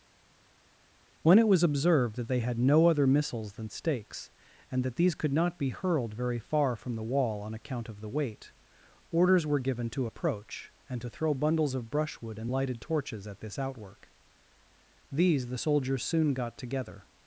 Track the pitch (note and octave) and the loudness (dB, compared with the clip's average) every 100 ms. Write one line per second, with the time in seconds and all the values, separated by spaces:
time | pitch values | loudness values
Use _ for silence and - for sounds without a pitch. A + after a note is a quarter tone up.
0 | _ _ _ _ _ _ _ _ _ _ | _ _ _ _ _ _ _ _ _ _
1 | _ _ D#3 G3+ A3 F#3 D#3+ C#3+ E3 D#3 | _ _ 6 6 8 4 4 2 2 2
2 | A#2+ A2 A#2 B2+ A#2 A#2 B2+ D3+ E3+ D3 | 2 -2 -2 -2 0 2 4 6 6 4
3 | C3+ C#3+ C#3+ A#2 G#2+ - A2 - E3 B2+ | 4 2 0 -6 -8 -8 -10 -4 -2 -2
4 | G#2 - - _ _ - _ B2+ B2+ B2 | -6 -16 -16 _ _ -20 _ -2 -2 2
5 | F3 - D3+ C#3 F3 - C3+ A2 F#3 D#3+ | 2 2 0 2 0 0 -4 -2 0 0
6 | A#2 G#2 B2 A#2+ - D3+ C#3 A#2 B2+ A2+ | -2 -4 -4 -4 -2 0 0 0 -4 -4
7 | A2+ C3+ A#2+ G#2 G#2 A2 - B2+ A2+ G2+ | -2 0 0 -2 -6 -8 -6 -6 -6 -10
8 | G#2+ C3+ C3+ G#2+ - _ _ _ - _ | -6 -4 -4 -6 -20 _ _ _ -20 _
9 | _ E3 F3+ F#3 D3+ C#3+ B2+ A#2 A#2 C3+ | _ 2 6 4 4 0 0 -2 -2 -2
10 | A#2 - E3 G#2 - - - _ _ B2+ | -4 -2 -2 -2 -8 -14 -16 _ _ -8
11 | A#2+ - D#3 C#3 D3+ D#3+ D3+ B2+ A2+ D3 | -8 -4 -2 0 2 2 0 -2 -2 -2
12 | D3+ - A2+ G#2+ A#2 C3 C3+ A#2 - D#3+ | -4 -6 -8 -6 -2 -2 -2 -4 -2 -4
13 | - G#2+ G2+ G2 G#2+ - C3+ C3 G2+ G#2 | -2 -10 -10 -10 -8 -6 -6 -8 -14 -16
14 | - _ _ _ _ _ _ _ _ _ | -20 _ _ _ _ _ _ _ _ _
15 | _ C#3 F#3 C#3+ A#2+ B2 D#3+ D3 B2+ C3 | _ 0 2 2 -2 -4 0 0 0 -4
16 | - E3 D#3 C3 A#2+ - A#2+ C3 A#2+ F#2 | -2 0 0 0 -6 -8 -6 -6 -6 -12
17 | - _ | -18 _